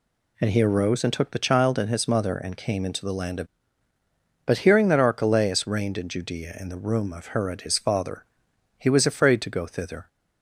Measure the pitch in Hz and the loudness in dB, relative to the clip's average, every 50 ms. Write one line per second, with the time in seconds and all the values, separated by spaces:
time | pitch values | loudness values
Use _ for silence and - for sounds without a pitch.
0 | _ _ _ _ _ _ _ _ 120 110 95 117 110 104 101 101 101 104 117 120 | _ _ _ _ _ _ _ _ -2 2 4 4 4 4 4 2 2 2 0 0
1 | - 120 - - 131 _ - - - - 135 127 131 131 127 117 104 104 120 110 | 0 -4 0 -2 -4 _ -2 -6 0 2 2 4 4 2 0 -2 -2 -2 -2 -4
2 | - - 117 110 101 98 92 - - 92 90 - - - 104 95 95 92 87 - | -2 0 0 0 0 -2 -6 -6 -8 -10 -12 -8 -6 -6 -4 -4 -4 -6 -6 -6
3 | - 98 95 95 90 90 90 87 90 - _ _ _ _ _ _ _ _ _ _ | -6 -6 -6 -4 -6 -6 -6 -8 -10 -10 _ _ _ _ _ _ _ _ _ _
4 | _ _ _ _ _ _ _ _ _ - 120 - - 190 202 220 220 196 160 139 | _ _ _ _ _ _ _ _ _ 0 0 4 6 6 6 6 6 4 4 4
5 | 131 120 117 - 113 107 110 110 107 98 92 - - 104 104 104 101 101 95 92 | 4 2 2 2 2 4 4 4 4 2 0 -2 -2 -2 -4 -2 -2 -4 -4 -6
6 | 87 87 - 92 87 - 90 82 80 82 82 - 95 90 90 90 101 104 113 113 | -8 -6 -8 -8 -6 -6 -8 -8 -8 -10 -12 -12 -10 -10 -10 -8 -4 -2 -2 -2
7 | 104 95 85 85 - - - 113 101 92 90 - - 76 - - _ 107 104 98 | -2 -4 -8 -10 -14 -4 -4 -2 -2 -2 -6 -8 -6 -4 -4 -2 _ 0 0 0
8 | 90 - 98 - _ _ _ _ _ _ _ _ _ _ _ _ - 131 135 139 | -2 -4 -10 -12 _ _ _ _ _ _ _ _ _ _ _ _ 0 4 4 4
9 | - 147 - - 151 139 123 110 - 104 - 92 85 82 - - 87 - 82 80 | 2 2 0 2 4 4 4 4 0 -6 -6 -6 -6 -6 -8 -10 -8 -8 -10 -14
10 | - _ _ _ _ _ _ _ | -14 _ _ _ _ _ _ _